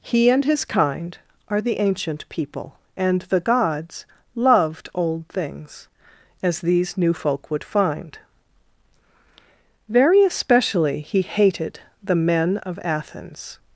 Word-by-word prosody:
He 235 0 +3
and 260 +3 +4
his 295 -1 +1
kind 170 +4 -1 0.3
are 210 0 0
the 235 -1 -2
ancient 185 -7 -2
people, 150 -4 -8 0.2
and 185 -1 +1
the 185 - 0
gods 165 -7 -1 0.3
loved 230 -11 +3
old 165 -2 -2
things, 140 - -8 0.5
as 175 -2 0
these 175 +1 0
new 170 -2 +2
folk 145 -3 -4
would 150 - -3
find. 195 - -2 1.7
Very 280 - +6
especially 220 - +2
he 190 +6 0
hated 190 -3 0 0.2
the 190 -2 0
men 170 +2 +1
of 185 -1 -9
Athens. 155 -5 -7
180 Hz, 120 wpm, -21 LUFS, 160-215 Hz, 1.7 s, Very